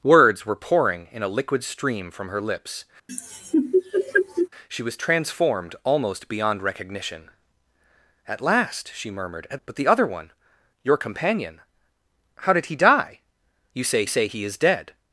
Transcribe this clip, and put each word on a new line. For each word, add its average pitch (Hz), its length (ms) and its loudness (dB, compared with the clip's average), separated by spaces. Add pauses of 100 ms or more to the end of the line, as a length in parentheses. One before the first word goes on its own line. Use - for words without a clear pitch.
Words 131 440 8
were 107 80 -2
pouring 98 560 0
in 113 100 -8
a 101 60 -2
liquid 123 360 -2
stream 107 460 -6
from 95 200 -12
her 101 120 -4
lips; - 440 -8 (1800)
she - 140 -10
was 117 160 -6
transformed 147 880 0
almost 127 440 -2
beyond 107 360 -2
recognition. 92 680 -8 (960)
"At 107 140 -8
last," 196 540 -2
she - 160 -10
murmured, 90 400 -8
"at! - 140 -12
But - 100 -12
the 139 120 0
other 220 180 4
one 85 260 -10 (500)
your 143 140 4
companion. 113 640 -4 (800)
How 185 160 2
did 170 180 0
he 151 40 -4
die? 226 440 4 (540)
You 123 100 -4
say 110 240 2
say 113 220 0
he 104 160 -6
is 101 140 -6
dead. 156 340 2 (220)